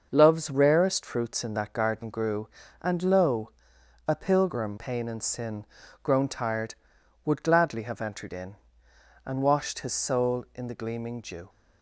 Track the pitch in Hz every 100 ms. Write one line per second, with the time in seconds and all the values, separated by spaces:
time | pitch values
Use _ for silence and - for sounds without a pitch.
0 | _ 139 156 160 151 135 143 156 185 -
1 | - 120 120 - 113 107 104 - 110 110
2 | 113 113 110 104 110 - - _ 175 175
3 | 185 190 165 117 110 _ _ _ _ _
4 | - 151 - 185 190 123 107 101 - 123
5 | 117 113 - - 113 107 - - - -
6 | - 135 135 - 117 110 110 - _ _
7 | _ _ - 147 160 165 165 113 113 110
8 | 107 101 104 90 92 98 _ _ _ _
9 | _ _ - 131 139 143 - - 127 -
10 | - 127 123 123 - - 123 117 113 117
11 | 117 120 - 85 90 _ _ _